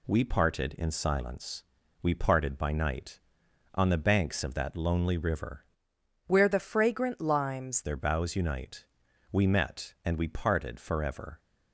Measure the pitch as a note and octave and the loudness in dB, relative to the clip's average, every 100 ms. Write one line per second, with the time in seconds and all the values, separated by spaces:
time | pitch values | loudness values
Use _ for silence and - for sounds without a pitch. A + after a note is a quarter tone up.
0 | - A2+ B2+ - E2 - C2+ - D#2+ - | 2 2 2 2 2 2 -6 -2 -4 -2
1 | D#2 C#2+ A#1+ B1 - - _ _ _ _ | -2 -2 -4 -10 -12 -16 _ _ _ _
2 | F2+ E2+ - E2 D2 C#2 D2+ D#2 D#2 C2 | -2 0 4 4 2 -4 -2 0 -2 -4
3 | - - _ _ _ _ _ - F#2 E2+ | -12 -20 _ _ _ _ _ 0 2 4
4 | F2 G#2 D#2 - C#2 C2+ C2+ E2+ E2 F2 | 4 2 0 -4 -6 -4 -6 -2 0 2
5 | F2+ F2 E2 D#2+ - - _ _ _ _ | 0 0 -2 -2 -6 -12 _ _ _ _
6 | _ _ - F#3+ G3+ F#3+ - A3 A3 A3+ | _ _ 2 4 4 2 0 2 2 0
7 | B3+ - D#3 D3 C#3 C3 C3 B2 D#2 C#2 | -4 -2 0 0 0 -6 -6 -6 -4 -2
8 | D#2 D#2 E2+ G2 E2+ C2 - - _ _ | 0 0 0 0 -2 -2 -8 -16 _ _
9 | _ _ _ F#2+ G2 G2 D2 - - _ | _ _ _ 2 4 4 0 -6 -16 _
10 | - E2 E2 - A2+ F#2 A#1+ A#1 - D#2+ | -4 -2 -2 -2 0 0 -2 -12 -4 -2
11 | D2 - - - _ _ _ | -2 -6 -14 -16 _ _ _